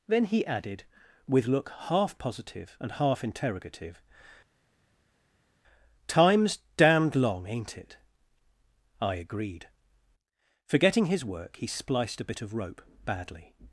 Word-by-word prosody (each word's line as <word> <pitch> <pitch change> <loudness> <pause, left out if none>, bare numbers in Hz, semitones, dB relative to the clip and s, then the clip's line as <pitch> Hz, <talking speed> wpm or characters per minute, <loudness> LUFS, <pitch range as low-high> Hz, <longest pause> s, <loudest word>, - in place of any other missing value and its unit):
Then 225 +2 +3
he 220 0 0
added, 100 -4 -6 0.4
with 130 -3 +3
look 135 +1 0
half 190 +4 -1
positive - - -10
and - - -8
half 135 -4 0
interrogative," 115 -4 -7 2.1
Time's 200 +5 +5 0.2
damned 160 -2 +7
long, 105 -9 +1
ain't 110 -4 -7
it?" - - -18 1.0
I 95 - -1
agreed. 90 +1 -9 1.0
Forgetting 190 +8 +5
his 190 -2 0
work, 90 -6 -10
he - - -7
spliced 120 -5 -3
a - - -13
bit - - -6
of 110 -2 -10
rope 110 -6 -8 0.2
badly. 90 -4 -9
125 Hz, 120 wpm, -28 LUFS, 100-165 Hz, 2.1 s, damned